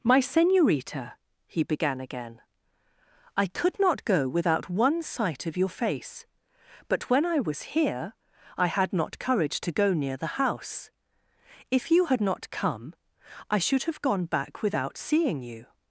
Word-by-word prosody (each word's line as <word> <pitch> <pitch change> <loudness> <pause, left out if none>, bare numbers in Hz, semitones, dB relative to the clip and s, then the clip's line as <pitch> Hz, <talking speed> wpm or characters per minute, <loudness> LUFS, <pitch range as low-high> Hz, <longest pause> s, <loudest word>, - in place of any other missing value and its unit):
"My 250 +3 +7
Senorita," 270 - +3 0.3
he 165 - -1
began 150 -4 -1
again, 120 -3 -9 1.0
"I 200 - +4
could 355 - -1
not 370 -5 +3
go 180 - +2
without 165 +3 +1
one 260 - +2
sight 175 - -3
of 165 - -4
your 185 +1 +1
face; 225 +5 -4 0.6
but - - -1
when 265 +4 +5
I 340 -2 +1
was 150 - -4
here, 320 +1 0 0.4
I 180 - +4
had 190 +2 0
not 165 -4 -2
courage 205 - 0
to 175 - -3
go 200 +4 +3
near 140 -5 -2
the 165 - -3
house. 270 - -2 0.8
If 260 +5 0
you 355 +2 +7
had 260 -7 +1
not 195 -3 -1
come, 120 +10 -4 0.6
I 210 - +3
should 265 +9 +2
have 330 -2 -4
gone 200 -10 +1
back 140 +1 -4
without 210 -1 -1
seeing 300 - +1
you." 115 -1 -12
190 Hz, 160 wpm, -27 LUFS, -, 1.0 s, My